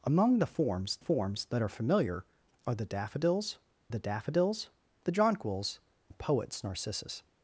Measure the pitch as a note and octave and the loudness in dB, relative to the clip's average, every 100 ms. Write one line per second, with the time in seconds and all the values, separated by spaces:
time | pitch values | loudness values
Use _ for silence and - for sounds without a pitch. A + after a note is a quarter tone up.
0 | - D#3+ A3+ B3 E3 - C#3 F#2 F#2+ - | 2 4 6 4 2 0 0 0 -2 -6
1 | - D3 G2 G2 - B2 G#2+ - A#2 G3 | 0 0 2 -4 -2 -2 -2 -2 2 2
2 | A2+ F2 - _ _ _ - A2+ G#2+ G2 | 2 -2 -8 _ _ _ -4 -4 -4 -4
3 | G2+ C#3+ E3 F#3+ G#3 - _ _ _ F#2+ | -4 0 2 2 -2 -12 _ _ _ -6
4 | G2+ G#2 - E3 F#3 A3 - _ _ _ | -4 -4 0 2 2 0 -10 _ _ _
5 | - F3+ A3 G#3+ A2+ F#2+ G2 - _ _ | -2 4 2 2 -2 -4 -4 -8 _ _
6 | _ - - C3 - - G#2 F#2+ - A2 | _ -8 0 0 0 -8 -8 -6 -6 -8
7 | - - _ _ | -10 -14 _ _